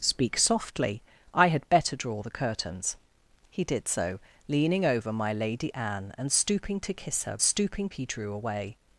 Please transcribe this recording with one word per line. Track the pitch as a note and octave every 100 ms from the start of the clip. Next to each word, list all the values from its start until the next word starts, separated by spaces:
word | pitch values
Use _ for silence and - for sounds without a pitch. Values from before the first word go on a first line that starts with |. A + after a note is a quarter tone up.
"Speak | - - A#2+
softly. | - - A#3 - - A#2+ G#2 - - -
I | - F3+
had | D3+ -
better | F3 -
draw | C#3 B2+ G#2+
the | G#2
curtains." | - B2+ A2 E2+ F#2 - - _ _ _ _ _
He | -
did | F3 A#2+ -
so, | - F2 F#2+ - - -
leaning | D3 D#3 F#3
over | F3 A#2+ A2
my | A2 G#2+
Lady | G#2+ A2 A#2+ D#3
Anne, | C3 A2 G2+ G2 -
and | C#3
stooping | - - G3+ - G3
to | -
kiss | F#3+ - -
her | - G#2
stooping | - - G3+ - G3
he | -
drew | C3 - G#2
away. | G#2 A2+ G#2 G2+ A2 _